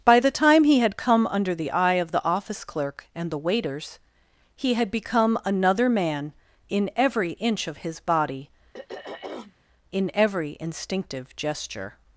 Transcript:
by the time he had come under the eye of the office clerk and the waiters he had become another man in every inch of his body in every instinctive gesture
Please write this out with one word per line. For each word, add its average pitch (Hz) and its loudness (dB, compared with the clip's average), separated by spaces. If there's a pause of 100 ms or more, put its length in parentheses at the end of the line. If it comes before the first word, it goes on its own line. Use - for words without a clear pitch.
by 240 8
the 269 2
time 311 6
he 285 6
had 226 2
come 226 4
under 190 0
the 160 -4
eye 180 2
of 175 0
the 170 0
office 190 -4
clerk - -8
and 170 -6
the 156 -4
waiters 151 -4 (560)
he 254 -2
had 226 0
become 226 0
another 190 2
man 156 -2 (360)
in 202 -2
every 226 0
inch 220 -4
of 160 -10
his 165 -8
body 147 -2 (1400)
in 190 -2
every 196 0
instinctive 160 -8
gesture 110 -8 (180)